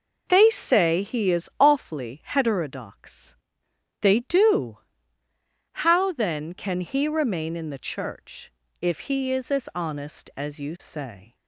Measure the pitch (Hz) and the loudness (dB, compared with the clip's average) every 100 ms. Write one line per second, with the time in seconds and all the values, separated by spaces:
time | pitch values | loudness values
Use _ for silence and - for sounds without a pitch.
0 | _ _ _ 359 440 - - 233 170 170 | _ _ _ 6 6 4 2 4 4 2
1 | 202 240 196 170 - _ 294 294 - 151 | 0 0 2 0 -2 _ 4 4 -2 -8
2 | 120 139 - 285 240 202 147 131 104 - | -8 -10 -4 0 0 0 -4 -8 -12 -16
3 | - - - _ _ _ _ _ _ _ | -20 -18 -18 _ _ _ _ _ _ _
4 | 202 220 - 359 440 269 120 107 _ _ | 2 2 2 4 6 4 -2 -10 _ _
5 | _ _ _ _ _ _ _ - 330 349 | _ _ _ _ _ _ _ -4 2 2
6 | 381 294 196 151 156 180 202 180 175 269 | 2 0 -2 -2 -6 -8 -4 -4 -2 -2
7 | 294 311 269 175 160 170 160 139 - - | 0 0 0 -2 -2 -4 -6 -6 -8 -6
8 | 170 - - - - _ _ _ 175 165 | -6 -8 -16 -18 -18 _ _ _ -2 -2
9 | - 269 262 262 - 277 - 180 165 147 | -4 -2 0 -2 0 -4 -2 -6 -4 -4
10 | 147 - - - 147 147 143 175 - 151 | -8 -12 -14 -8 -8 -6 -8 -8 -10 -8
11 | 131 98 101 _ | -8 -12 -20 _